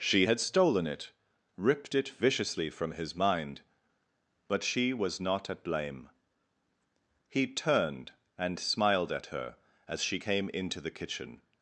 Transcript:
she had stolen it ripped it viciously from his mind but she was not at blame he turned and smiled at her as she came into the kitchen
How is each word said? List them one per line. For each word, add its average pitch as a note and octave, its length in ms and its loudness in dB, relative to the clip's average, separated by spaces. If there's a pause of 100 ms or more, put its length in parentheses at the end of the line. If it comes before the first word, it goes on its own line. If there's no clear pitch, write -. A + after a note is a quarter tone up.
she F#2+ 220 6
had A#2 160 4
stolen B2+ 480 4
it - 240 -8 (460)
ripped C#3 360 2
it C3+ 140 2
viciously G2+ 600 0
from D#2+ 220 -4
his D#2 220 -6
mind E2 460 0 (880)
but G2+ 160 0
she B2+ 300 0
was G2 260 -2
not F#2 300 0
at F#2 120 -8
blame D2 460 -4 (1200)
he C3+ 180 2
turned F2+ 680 0 (240)
and F2+ 200 -2
smiled G2 540 2
at C#2 140 -4
her B1 300 -8 (340)
as - 120 -4
she - 160 -2
came G2 340 -2
into F#2 300 -4
the D#2 120 -6
kitchen B1+ 500 -10 (200)